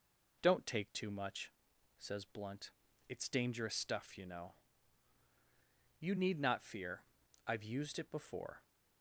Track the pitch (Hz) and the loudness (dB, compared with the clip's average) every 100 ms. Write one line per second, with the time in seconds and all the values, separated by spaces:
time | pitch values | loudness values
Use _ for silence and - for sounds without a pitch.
0 | _ _ _ _ 175 185 - 110 101 - | _ _ _ _ 6 6 4 0 0 -4
1 | 107 101 98 - - _ _ _ _ _ | -4 -2 -4 -6 -10 _ _ _ _ _
2 | - 101 101 107 101 98 - _ _ _ | -4 -4 -4 -6 -6 -6 -12 _ _ _
3 | - 123 - 131 123 117 110 - - 107 | -12 -6 0 2 2 0 -2 -2 0 -2
4 | - - 92 87 87 - _ _ _ _ | -4 -10 -8 -6 -8 -14 _ _ _ _
5 | _ _ _ _ _ _ _ _ _ _ | _ _ _ _ _ _ _ _ _ _
6 | 160 196 185 165 139 107 - 107 90 90 | 0 4 4 4 4 4 0 -4 -4 -6
7 | - _ _ - - 117 107 127 147 - | -10 _ _ -8 -2 -2 0 -2 -2 -4
8 | - 151 - 90 85 - _ _ _ _ | -4 -6 -6 -6 -6 -10 _ _ _ _